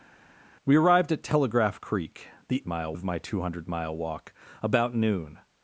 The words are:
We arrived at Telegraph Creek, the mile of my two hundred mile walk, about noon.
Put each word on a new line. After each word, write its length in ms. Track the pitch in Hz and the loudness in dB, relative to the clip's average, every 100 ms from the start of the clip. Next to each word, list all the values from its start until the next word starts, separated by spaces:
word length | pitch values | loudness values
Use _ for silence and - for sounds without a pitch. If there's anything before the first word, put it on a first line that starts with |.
| - _ - - - - | -20 _ -20 -20 -20 -6
We 100 | - | 4
arrived 380 | 147 170 180 165 | 6 6 4 4
at 100 | 156 | -2
Telegraph 580 | - 151 131 120 107 - | 0 0 2 2 2 0
Creek, 480 | - 104 80 - - - - | -4 -2 -2 -10 -20 -20 -6
the 200 | 127 | -4
mile 300 | - 82 80 | -2 -4 -4
of 120 | 85 | -6
my 140 | 92 87 | -4 -4
two 220 | - 98 | -4 -4
hundred 260 | 87 85 80 | -2 -6 -6
mile 300 | 85 82 80 | -6 -6 -6
walk, 380 | 80 80 - _ - - | -6 -8 -12 _ -20 -8
about 320 | 110 117 120 | -2 0 0
noon. 460 | 120 110 98 78 - _ _ | 0 0 -2 -4 -16 _ _